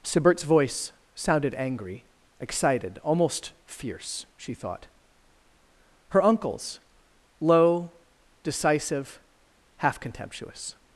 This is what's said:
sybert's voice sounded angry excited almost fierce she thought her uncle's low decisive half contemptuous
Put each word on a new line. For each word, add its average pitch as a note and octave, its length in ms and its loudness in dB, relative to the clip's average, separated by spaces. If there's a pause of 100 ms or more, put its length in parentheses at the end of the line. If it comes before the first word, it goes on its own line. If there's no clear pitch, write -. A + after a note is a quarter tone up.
sybert's F3 400 2
voice D3 480 2 (240)
sounded D3 400 0
angry A#2+ 500 -6 (340)
excited B2 640 -2
almost D#3+ 500 0 (120)
fierce - 600 -12 (100)
she - 180 -12
thought - 320 -10 (1200)
her F#3+ 140 4
uncle's G3+ 580 0 (600)
low E3+ 520 4 (500)
decisive D3+ 760 -2 (580)
half C#3+ 200 0
contemptuous - 760 -12 (180)